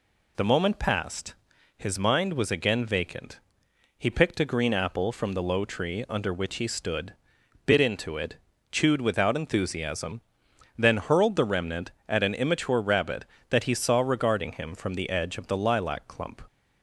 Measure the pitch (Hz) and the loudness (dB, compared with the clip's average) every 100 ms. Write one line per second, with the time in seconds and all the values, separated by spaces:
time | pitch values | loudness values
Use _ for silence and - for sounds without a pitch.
0 | _ _ _ - 101 139 196 208 - 95 | _ _ _ -4 2 4 4 0 0 0
1 | 82 - - - _ _ _ _ 107 92 | -2 -12 -14 -20 _ _ _ _ -6 0
2 | 104 143 196 151 104 90 104 117 113 98 | 2 2 0 -2 -2 0 2 0 0 -2
3 | 87 - - - _ _ _ _ _ _ | -2 -8 -14 -20 _ _ _ _ _ _
4 | 131 - 170 - 143 120 120 101 92 - | -4 2 2 2 -2 0 0 0 0 -2
5 | 98 - 104 92 90 92 104 - 87 90 | -4 -2 -4 -2 0 -2 -2 -6 -6 -6
6 | 127 104 101 90 95 - 117 - 92 80 | -4 -4 -4 -4 -6 -4 -6 -4 -4 -6
7 | 92 - _ _ _ _ - 143 131 104 | -6 -16 _ _ _ _ 4 6 4 0
8 | - 78 76 - _ _ _ - 156 147 | -6 -6 -6 -10 _ _ _ 0 2 4
9 | 117 104 101 139 156 110 92 82 78 76 | 2 2 2 2 0 0 0 -4 -6 -6
10 | 82 113 _ _ _ _ - - 113 110 | -8 -10 _ _ _ _ -20 4 4 4
11 | - 160 220 180 113 95 85 85 90 _ | 4 4 4 2 2 0 -2 -6 -8 _
12 | - 107 98 - 139 170 - 123 101 101 | -2 0 2 0 0 -2 0 0 4 2
13 | 78 64 - - _ 123 - 120 - 120 | 2 -6 -10 -20 _ 0 2 -2 2 2
14 | 127 127 117 107 76 - 80 90 101 92 | 2 0 0 0 -4 -8 -10 -8 -6 -4
15 | 90 92 87 - 90 98 107 117 85 73 | -2 -2 -2 -6 -4 -2 0 0 -2 -6
16 | - - - - - _ _ _ | -10 -12 -12 -12 -20 _ _ _